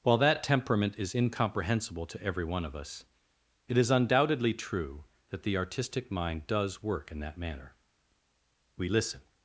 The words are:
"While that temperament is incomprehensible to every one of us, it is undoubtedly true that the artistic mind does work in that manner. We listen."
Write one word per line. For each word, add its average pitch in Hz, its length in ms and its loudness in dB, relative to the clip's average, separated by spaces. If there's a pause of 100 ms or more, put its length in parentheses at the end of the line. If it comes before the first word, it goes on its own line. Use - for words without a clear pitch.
"While 117 140 6
that 143 260 4
temperament 107 540 2
is 98 160 -4
incomprehensible 107 920 0
to - 140 -12
every 90 240 -2
one 85 200 -2
of 71 100 -10
us, - 300 -12 (640)
it 120 100 2
is 120 140 4
undoubtedly 127 640 4
true 73 500 -4 (260)
that 95 140 -8
the 98 140 0
artistic 104 540 -4
mind 85 360 -2
does 101 360 -2
work 101 280 -4
in 78 80 -8
that 76 180 -8
manner. 76 380 -8 (1000)
We 90 120 -2
listen." 98 360 0 (240)